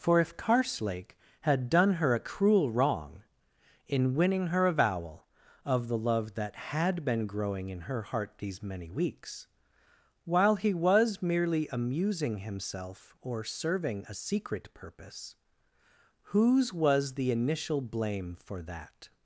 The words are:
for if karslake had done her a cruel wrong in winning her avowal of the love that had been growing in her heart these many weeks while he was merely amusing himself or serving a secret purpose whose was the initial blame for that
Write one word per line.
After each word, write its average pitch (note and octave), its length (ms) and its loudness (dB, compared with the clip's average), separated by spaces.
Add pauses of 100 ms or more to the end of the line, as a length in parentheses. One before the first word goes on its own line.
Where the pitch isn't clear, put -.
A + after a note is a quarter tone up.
for E3+ 180 4
if E3 160 0
karslake G#2+ 800 -2 (260)
had C3 280 0
done F3+ 240 4
her D#3 220 4
a A#2 40 0
cruel G3 520 2
wrong G2+ 500 0 (640)
in B2+ 300 0
winning F#3 320 2
her F3+ 180 2
avowal G2 600 0 (360)
of B2 260 0
the A#2 80 0
love A2+ 360 0
that G#2+ 220 -6
had E3+ 500 -2
been A2+ 220 0
growing G2+ 420 -2
in F#2 120 -8
her A2+ 200 -4
heart G#2 380 -6
these G2 240 -8
many F#2 260 -8
weeks B2+ 560 -6 (800)
while F#3 300 4
he G3+ 180 0
was F#3+ 480 4
merely E3+ 500 0
amusing C3+ 680 -2
himself F#2+ 840 -8
or A#2 220 -6
serving D#3+ 680 -4
a G#2+ 60 -10
secret - 580 -6
purpose - 600 -16 (880)
whose A#3+ 500 2
was C#3+ 400 2
the C3 160 0
initial C3+ 500 0
blame G#2+ 560 -4
for F2+ 280 -10
that E2 480 -14 (140)